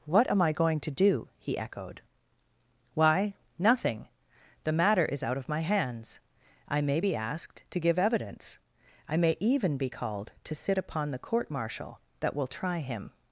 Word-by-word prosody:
"What 195 +11 +5
am 200 - +4
I 165 -3 +4
going 160 0 +2
to 155 - -3
do?" 185 - +3
he - - -4
echoed. - - -8 0.9
"Why, 160 +7 +4 0.2
nothing. 205 - +3 0.6
The 155 - 0
matter 170 +2 +4
is 140 -1 -1
out 125 +3 -1
of 135 - -8
my 150 +1 0
hands. 130 - -1 0.5
I 145 +1 +1
may 145 +2 +1
be 200 +1 +1
asked 115 +9 -3
to 180 - -2
give 170 +1 +3
evidence; 220 +4 0 0.5
I 160 +1 0
may 165 -1 +4
even 215 - +2
be 135 -1 -2
called 105 -4 -6
to 155 - -5
sit 195 +5 +4
upon 150 -5 -2
the 130 - -4
court 230 - -2
martial 135 -7 -6 0.2
that - - -1
will 140 -3 -1
try 175 +4 -3
him. 120 -8 -6
160 Hz, 175 wpm, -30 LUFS, 135-190 Hz, 0.9 s, What